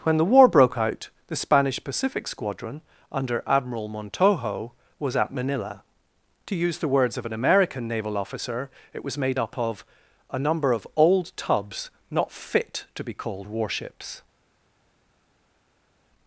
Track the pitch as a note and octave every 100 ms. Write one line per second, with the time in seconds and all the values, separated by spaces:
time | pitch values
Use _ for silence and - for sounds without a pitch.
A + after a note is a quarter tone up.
0 | - D#3+ F3 C4 B3+ D#3 B2+ A#2+ A2 -
1 | - _ _ C3+ - C#3+ C#3 - - -
2 | C4 - - - A2 F#2+ A2 D3 _ _
3 | _ C#3 B2+ A#2+ - C#3 B2+ A#2 G#2+ G#2+
4 | G#2 - F#3+ E3+ A2+ G2+ A#2 _ _ _
5 | C#3+ B2 G#2+ C3+ B2+ C#3 G2+ G2+ _ _
6 | _ _ _ _ - F3+ F3 E3 D3 C3+
7 | B2+ A2+ A2+ A2 C3 G3 F#3 C3+ A#2 A2+
8 | G#2+ G#2 G2 - - A#2 C3+ - - -
9 | D3 C#3+ C3+ C3 A2+ - A#2 G#2+ - _
10 | _ _ _ C3 D3 D#3+ C#3 A#2 - -
11 | D#3+ F#3+ F3 - - A#2 G#2 - - _
12 | _ D3+ - - - G3 - - - -
13 | A2 G#2+ A#2+ G2 G2 A2 G#2+ - G#2 _
14 | - - _ _ _ _ _ _ _ _
15 | _ _ _ _ _ _ _ _ _ _
16 | _ _